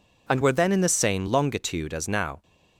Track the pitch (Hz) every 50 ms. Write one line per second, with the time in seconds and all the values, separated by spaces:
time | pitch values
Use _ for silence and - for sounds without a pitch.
0 | _ _ _ _ _ - 135 131 135 135 131 170 170 190 196 190 180 170 - -
1 | - 107 98 95 95 95 113 139 147 143 113 95 - - - 85 78 76 82 80
2 | 80 - 104 104 92 76 67 - _ _ _ _ _ _ _